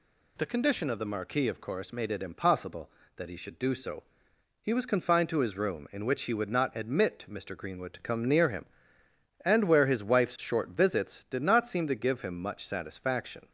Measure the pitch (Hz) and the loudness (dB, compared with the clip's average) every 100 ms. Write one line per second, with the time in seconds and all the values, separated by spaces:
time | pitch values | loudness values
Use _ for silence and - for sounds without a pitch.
0 | _ _ _ - 156 240 285 - 147 107 | _ _ _ -6 -2 2 2 2 -2 -2
1 | 104 101 90 147 123 92 - 92 98 120 | -2 -2 -2 0 0 -2 -6 -6 -6 -6
2 | 110 101 92 82 175 151 95 82 78 _ | -4 -2 -4 2 4 4 0 -10 -12 _
3 | _ - 87 87 - 85 131 127 92 80 | _ -12 -10 -8 -12 -2 -2 -2 -4 -10
4 | _ _ _ _ _ _ - 233 247 196 | _ _ _ _ _ _ -2 -2 0 -2
5 | - 170 165 160 117 92 104 80 71 101 | 4 2 4 0 0 0 -2 -4 -8 -6
6 | 110 139 - 110 101 123 131 117 110 151 | -2 -2 0 -2 0 0 0 -2 -2 2
7 | 214 - - 101 - 92 95 92 90 - | 2 0 -12 -10 -10 -8 -8 -8 -10 -10
8 | - 117 120 151 165 95 - _ _ _ | -4 -2 2 4 2 -2 -10 _ _ _
9 | _ _ _ _ 170 220 196 156 135 123 | _ _ _ _ 2 4 6 6 6 2
10 | 101 123 120 - - 117 - 90 185 113 | 4 4 4 -2 -2 0 0 2 2 2
11 | - - - 127 151 233 240 180 156 117 | -2 -10 -6 -2 2 2 2 -4 -2 0
12 | 123 127 98 87 95 - - 95 78 - | 0 -2 -4 -4 -6 -6 -6 -6 -6 -6
13 | 131 127 - - - | -2 -2 -6 -16 -16